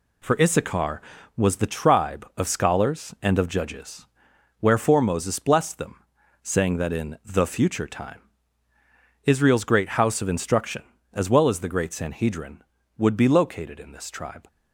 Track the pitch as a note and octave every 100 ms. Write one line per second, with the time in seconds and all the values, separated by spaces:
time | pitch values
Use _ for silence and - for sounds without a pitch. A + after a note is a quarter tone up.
0 | _ _ - B2 D#3+ D3+ - F#2 D2+ D#2
1 | - - - - G2+ - G#2+ - D#3 B2
2 | D2 C#2+ - - F#2 - F#2 F2+ A2+ D#3+
3 | - - G2+ F#2 F2 F2 D#2 C2+ - -
4 | _ _ _ _ _ _ A2 A2+ - D3+
5 | A#2 E2+ F2+ - - D#3 - - - -
6 | _ _ _ _ - G2 F#2 F2 F2 E2
7 | D#2 - - F#2+ F2 - B2+ - D2+ -
8 | C#2+ - _ _ _ _ _ _ _ _
9 | _ _ - C3+ C#3 A#2+ - A2+ F#2 -
10 | A2+ - F#2+ E2+ - A2+ - - _ _
11 | _ G2+ F#2 C3 D#3 F2 F2+ F2+ E2 -
12 | D#2+ D2 A2+ F2 C#2 D2 _ _ _ -
13 | G#2+ G#2+ B2 D#3 E3 - D#2 C#2+ C#2+ C#2
14 | - - D2 - _ _ _